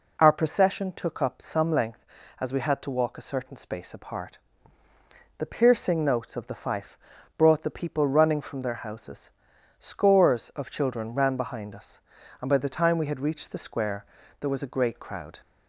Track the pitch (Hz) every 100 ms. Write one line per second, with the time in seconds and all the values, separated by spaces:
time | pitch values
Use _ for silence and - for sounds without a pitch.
0 | _ - 156 151 156 - 190 - 190 -
1 | 170 - 131 - - 160 165 151 113 113
2 | _ - - - 127 131 123 139 - 127
3 | 123 - - 135 - 131 - 90 - 110
4 | - 107 90 - _ _ _ _ _ _
5 | _ - _ - 151 - 240 240 - 165
6 | 151 120 - 127 - 117 - 104 - -
7 | - - - - 160 156 147 - 165 -
8 | 143 143 160 151 - 135 127 117 113 110
9 | - - - _ _ _ _ _ - -
10 | 202 196 170 120 - - 135 - 135 117
11 | 110 123 135 127 120 120 104 101 - -
12 | _ - - - 139 139 135 - 170 170
13 | 147 135 147 160 - - - - 107 101
14 | - - - _ 143 135 127 135 123 113
15 | - 92 78 - _ _